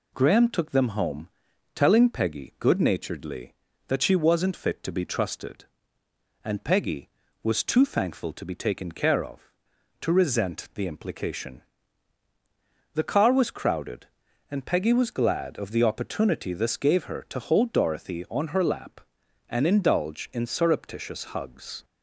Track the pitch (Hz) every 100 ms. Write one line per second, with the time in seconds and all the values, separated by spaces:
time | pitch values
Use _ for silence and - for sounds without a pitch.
0 | _ - 135 214 233 - 156 139 127 104
1 | 85 73 85 _ _ _ _ - 147 220
2 | 240 - 87 73 65 _ 120 185 139 92
3 | - 78 76 67 60 _ _ _ _ 131
4 | - 185 156 170 185 - 92 - - 90
5 | 87 - 104 - - - - _ _ _
6 | _ _ _ _ 110 104 - 190 117 73
7 | - _ _ _ 113 110 - 240 277 -
8 | 95 - 82 - 82 90 113 98 90 -
9 | 156 120 67 58 _ _ _ _ _ _
10 | - 180 165 117 95 82 - - 95 76
11 | 92 - 90 78 69 65 _ _ _ _
12 | _ _ _ _ _ _ _ _ _ -
13 | 156 208 220 262 247 - 107 80 69 62
14 | - _ _ _ _ 139 - 180 208 240
15 | 247 - 113 78 67 73 98 113 117 -
16 | 107 - 214 156 95 87 113 - 139 175
17 | - 73 - 127 - 165 240 123 87 80
18 | - 87 87 123 156 180 170 73 64 -
19 | _ _ _ _ _ 120 151 202 170 95
20 | 76 78 - 117 120 - 170 147 - 90
21 | - 82 - - 67 64 - - _ _